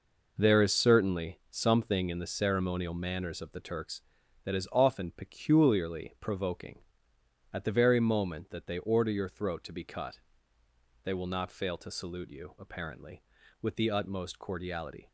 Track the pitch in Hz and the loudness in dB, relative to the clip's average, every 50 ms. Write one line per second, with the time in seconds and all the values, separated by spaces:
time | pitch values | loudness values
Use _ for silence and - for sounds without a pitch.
0 | _ _ _ _ _ _ _ - 101 107 107 107 104 95 - - - 120 117 117 | _ _ _ _ _ _ _ 4 6 8 8 8 6 4 2 2 6 8 8 8
1 | 95 98 90 85 82 87 87 _ _ _ - - - 117 113 117 110 - 101 92 | 6 4 -2 -2 -4 -6 -10 _ _ _ -12 -2 2 4 4 4 4 2 0 0
2 | 92 90 85 87 85 - - - 104 101 98 95 92 90 90 90 90 85 87 87 | 2 0 -2 -4 -6 -6 -4 -2 0 2 2 2 0 0 -2 -2 -4 -4 -4 -4
3 | 87 90 92 92 92 85 76 - 95 - - 92 - - 90 80 80 - - - | -4 -4 -4 -4 -6 -6 -6 -8 -12 -10 -12 -12 -10 -8 -8 -8 -8 -10 -14 -16
4 | _ _ _ _ _ _ _ _ _ 95 95 95 92 - - 123 131 135 - - | _ _ _ _ _ _ _ _ _ -4 -4 -4 -4 0 2 4 4 4 2 0
5 | 92 85 - - - _ - - - - 151 156 156 139 110 95 85 82 85 78 | -8 -8 -8 -12 -16 _ -14 -10 2 4 6 6 6 6 4 2 0 -2 -6 -8
6 | - - - _ - - 104 90 98 90 90 - - - - - - _ _ _ | -10 -12 -16 _ -8 -6 -4 -2 -2 -4 -4 -6 -10 -16 -16 -18 -20 _ _ _
7 | _ _ _ _ _ _ _ _ _ _ - 101 - 120 101 120 120 123 123 120 | _ _ _ _ _ _ _ _ _ _ -10 -6 -4 0 2 4 4 6 6 4
8 | 117 113 110 107 101 90 82 76 92 _ - 85 - - 87 87 - 107 110 113 | 4 4 2 2 0 -2 -4 -8 -10 _ -12 -12 -8 -6 -6 -6 -2 2 2 2
9 | 113 113 104 101 98 90 _ - 104 98 85 78 - - 85 87 85 - - 90 | 2 2 0 -2 -4 -4 _ -6 -4 -4 -4 -6 -10 -10 -10 -10 -10 -8 -8 -8
10 | 78 60 - - _ _ _ _ _ _ _ _ _ _ _ _ _ _ _ _ | -8 -8 -10 -16 _ _ _ _ _ _ _ _ _ _ _ _ _ _ _ _
11 | _ 95 95 90 90 90 92 92 90 - - - 98 92 87 - - - - - | _ -4 -2 -2 -2 -2 -2 -4 -4 -6 -6 -6 -4 -4 -4 -6 -10 -12 -10 -8
12 | - 87 87 87 87 - - - 82 87 - - 98 _ - - 85 80 65 - | -8 -8 -8 -8 -10 -10 -12 -14 -14 -16 -16 -18 -18 _ -10 -8 -8 -8 -10 -12
13 | 69 76 - - _ _ _ _ _ - _ _ - 110 - - 110 110 101 101 | -16 -18 -18 -18 _ _ _ _ _ -20 _ _ -6 -6 -2 0 0 0 0 -2
14 | 98 92 98 92 87 87 - _ - - 95 87 90 90 87 82 80 69 60 - | -2 -2 -6 -6 -6 -8 -12 _ -10 -8 -8 -6 -6 -6 -6 -6 -8 -10 -12 -16
15 | - _ | -18 _